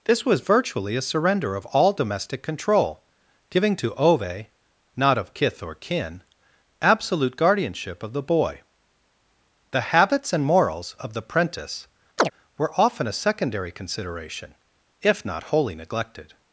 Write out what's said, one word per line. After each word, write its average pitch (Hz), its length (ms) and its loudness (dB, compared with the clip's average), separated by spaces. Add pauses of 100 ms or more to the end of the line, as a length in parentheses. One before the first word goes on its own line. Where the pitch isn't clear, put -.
This 226 200 2
was 190 160 4
virtually 113 540 0
a 131 60 -2
surrender 160 540 0
of 98 120 -6
all 170 260 4
domestic 104 500 -4
control, 156 600 0 (460)
giving 196 260 2
to 113 200 -4
ove 110 500 2 (500)
not 135 220 4
of - 160 -6
"kith - 280 0
or 82 120 -10
kin" 92 480 -6 (580)
absolute 165 560 0
guardianship 160 680 0
of 110 120 -10
the 143 80 -4
boy. 139 400 0 (1080)
The 127 200 -2
habits 196 400 2
and 151 100 0
morals 135 580 0
of 117 120 -10
the 110 100 -6
"'prentice" - 640 -4 (720)
were 147 200 -2
often 202 300 2
a 104 60 -4
secondary 107 580 -2
consideration, 85 840 -10 (460)
if 208 220 2
not 85 320 -4
wholly 127 200 0
neglected. 92 580 -8 (200)